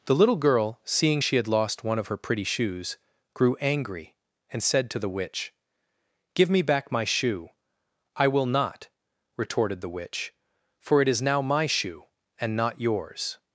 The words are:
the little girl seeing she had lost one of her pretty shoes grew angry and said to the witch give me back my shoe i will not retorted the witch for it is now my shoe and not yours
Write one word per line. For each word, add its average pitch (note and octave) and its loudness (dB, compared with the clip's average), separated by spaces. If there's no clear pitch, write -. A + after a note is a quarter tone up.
the C3 2
little G#3+ 6
girl B2 2
seeing D3+ 0
she C3+ 0
had A2 0
lost A2 0
one A2+ 0
of G2+ -6
her G#2 -4
pretty G#2+ -4
shoes F#2 -4
grew B2 4
angry B2 -4
and A#2 -6
said C3 0
to A#2+ -6
the G2+ -2
witch F#2 -6
give F3 4
me F#3+ 4
back C#3 0
my A#2 0
shoe G2+ -2
i C#3 2
will C3+ 2
not B2+ -2
retorted G#2+ -2
the F#2 -8
witch - -10
for D3 4
it C3+ 4
is A#2+ 0
now C#3 2
my C#3+ 0
shoe F2 -4
and A2 -2
not A2+ 0
yours G#2+ -4